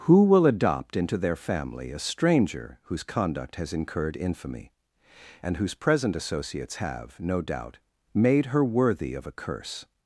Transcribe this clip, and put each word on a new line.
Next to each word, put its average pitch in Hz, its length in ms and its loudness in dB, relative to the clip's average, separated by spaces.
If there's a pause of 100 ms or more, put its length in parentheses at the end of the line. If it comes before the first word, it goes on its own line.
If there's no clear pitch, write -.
Who 185 180 10
will 190 240 8
adopt 95 500 0
into 90 180 0
their 87 200 0
family 65 560 -6
a 73 80 -10
stranger 92 840 0
whose 85 180 -6
conduct 76 540 -4
has 82 140 -6
incurred 80 460 -4
infamy, 73 540 -6 (720)
and 87 140 -4
whose 95 180 -2
present 131 400 0
associates 73 640 -8
have, 62 440 -8
no 90 220 -2
doubt, 62 380 -10 (340)
made 131 340 4
her 143 160 0
worthy 113 520 0
of 67 100 -10
a 71 60 -10
curse?" - 560 -10 (180)